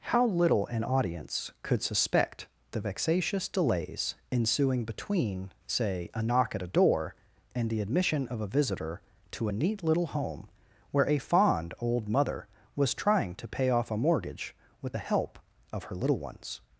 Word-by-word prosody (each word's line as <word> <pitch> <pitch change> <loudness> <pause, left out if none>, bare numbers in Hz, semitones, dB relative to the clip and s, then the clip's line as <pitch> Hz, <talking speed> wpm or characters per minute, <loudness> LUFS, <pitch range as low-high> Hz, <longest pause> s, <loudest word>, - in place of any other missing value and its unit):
How 240 +1 +4
little 170 - +3
an 115 -2 -2
audience 95 - -1
could - - 0
suspect - - +2 0.2
the 110 - -3
vexatious 165 - 0
delays 115 - 0 0.2
ensuing 125 +1 +2
between, 110 - -3 0.2
say, 90 - -1
a 110 - -2
knock 125 +3 +2
at 100 -4 -3
a - - -6
door 85 - +3 0.4
and 120 -2 0
the 110 -1 -1
admission 140 - +1
of 120 -3 -5
a 105 -2 -5
visitor 95 - 0 0.3
to 115 - -3
a 105 - 0
neat 180 - -1
little 165 +1 +3
home 145 -1 -5 0.4
where 140 -1 +3
a 150 -1 +3
fond 130 - +3
old 120 -2 -1
mother 135 +5 0 0.3
was 140 -3 +3
trying 200 - +1
to 115 - -10
pay 130 -1 0
off 120 -2 +1
a 105 - -1
mortgage 140 - 0 0.3
with - - -5
the - - -3
help - - -1 0.3
of - - -5
her - - -8
little - - +1
ones. - - -9
120 Hz, 170 wpm, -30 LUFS, 105-155 Hz, 0.4 s, How